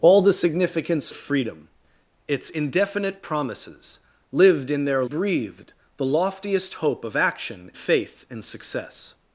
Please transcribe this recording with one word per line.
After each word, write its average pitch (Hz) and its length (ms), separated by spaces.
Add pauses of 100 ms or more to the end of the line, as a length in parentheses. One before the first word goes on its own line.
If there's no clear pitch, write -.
All 185 220
the 190 100
significance 170 800
freedom, 107 560 (600)
its 139 200
indefinite 190 720
promises, 123 800 (320)
lived 147 400
in 143 140
their 135 260
breathed 147 640 (240)
the 135 80
loftiest 190 680
hope 143 280
of 110 120
action 113 580
faith - 540
in 113 140
success. - 720 (200)